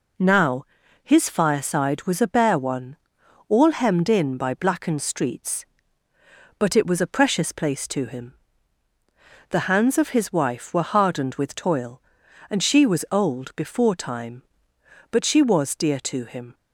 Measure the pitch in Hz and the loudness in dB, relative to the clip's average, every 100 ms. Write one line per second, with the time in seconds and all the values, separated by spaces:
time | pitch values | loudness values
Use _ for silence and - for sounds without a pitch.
0 | _ _ 185 196 156 127 - _ _ _ | _ _ 2 4 2 -2 -10 _ _ _
1 | - 320 - - 160 143 - 156 139 143 | 2 2 2 0 2 0 -2 -2 0 -2
2 | - 180 233 233 226 165 131 127 127 143 | -4 -2 0 2 2 0 -2 -6 -10 -18
3 | _ _ _ _ _ 214 320 - 247 175 | _ _ _ _ _ 4 4 4 0 2
4 | 170 214 143 127 131 131 190 185 - 151 | 2 0 0 -2 -4 -2 -2 -2 -4 -4
5 | - - 123 - - - - _ _ _ | -6 -4 -6 -6 -10 -10 -12 _ _ _
6 | _ _ _ - - _ 196 233 175 175 | _ _ _ -20 -20 _ 2 2 2 -2
7 | 175 - 269 - 156 - 156 139 - - | -2 2 2 2 -4 -4 -4 -4 -6 -6
8 | 120 123 120 _ _ _ _ _ _ _ | -6 -8 -14 _ _ _ _ _ _ _
9 | _ _ _ - _ 175 - 190 240 320 | _ _ _ -20 _ -4 0 2 2 2
10 | 302 247 202 180 131 120 - 175 160 208 | 0 0 0 -2 -2 -4 -4 -4 0 2
11 | 190 165 131 127 139 - - 143 120 123 | 2 0 -4 -4 -6 -4 -2 -2 -4 -16
12 | _ _ _ - - 208 - 285 277 170 | _ _ _ -20 -8 -4 2 4 4 2
13 | - 196 190 123 131 - 160 - 233 180 | 0 0 0 -4 -10 -10 -8 0 0 0
14 | - 120 117 123 _ _ _ _ _ - | -8 -8 -10 -16 _ _ _ _ _ -20
15 | _ 240 - 302 262 180 139 - 160 135 | _ -2 2 2 4 4 2 -2 -2 -2
16 | - 135 117 127 120 - _ | -4 -6 -8 -12 -14 -20 _